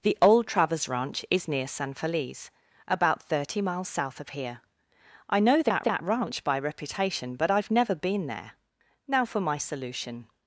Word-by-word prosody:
"The 210 - +3
old 225 +3 +8
Travers 165 -5 +2
Ranch 130 +1 -3
is 185 -2 +2
near 135 -4 -1
San 140 -1 -5
Feliz, 160 -2 -4 0.4
about - - +3
thirty 155 +7 -2
miles 180 -1 -2
south 135 -1 -4
of 145 - -11
here. 125 -4 -7 0.7
I 200 - +4
know 250 +9 +6
that 225 -10 +1
that - - 0
ranch 220 +8 -2
by 140 -2 +1
reputation, 150 -1 -3
but 165 +8 +2
I've 200 0 +2
never 230 -2 +4
been 190 +4 -2
there. - - -8 0.5
Now 265 -2 +3
for 220 -2 -3
my 150 -5 -1
solution. 125 -4 -6
160 Hz, 170 wpm, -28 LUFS, 135-205 Hz, 0.7 s, old